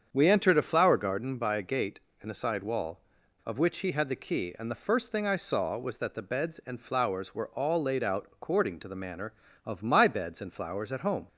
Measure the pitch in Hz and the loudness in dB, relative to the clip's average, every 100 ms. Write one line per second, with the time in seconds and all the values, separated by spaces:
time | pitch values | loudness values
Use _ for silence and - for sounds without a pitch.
0 | _ 131 160 202 196 151 - 160 180 117 | _ 4 6 8 6 4 4 4 6 6
1 | 98 98 127 127 113 107 92 135 101 - | 2 -2 -4 -2 0 0 -2 -2 -2 -6
2 | _ _ 110 104 120 104 101 113 80 85 | _ _ -10 -4 -2 -2 -2 -2 -4 -8
3 | _ _ _ _ - 110 170 - 190 147 | _ _ _ _ -8 0 0 0 -4 -2
4 | 143 131 - 156 87 - 113 113 - 233 | -2 -4 -2 -2 -2 -6 -6 -6 0 0
5 | - 214 208 190 - 110 85 107 127 - | 0 -4 -2 -4 0 0 0 -2 -4 -4
6 | 113 - 98 127 165 - - 120 - 131 | -6 -6 -4 -4 -4 -6 -12 -12 -4 0
7 | 117 95 95 113 113 - 143 165 135 135 | 2 0 -4 -6 -6 -4 0 0 2 0
8 | 110 95 - _ - 190 135 82 92 95 | 0 0 -4 _ -2 0 0 -4 -8 -6
9 | 95 87 104 _ _ - - 104 110 165 | -6 -6 -8 _ _ -14 -10 -6 2 4
10 | 220 107 87 - 95 - 85 98 104 131 | 4 2 -4 -6 -10 -6 -6 -4 -4 -4
11 | 196 143 87 | -2 -4 -6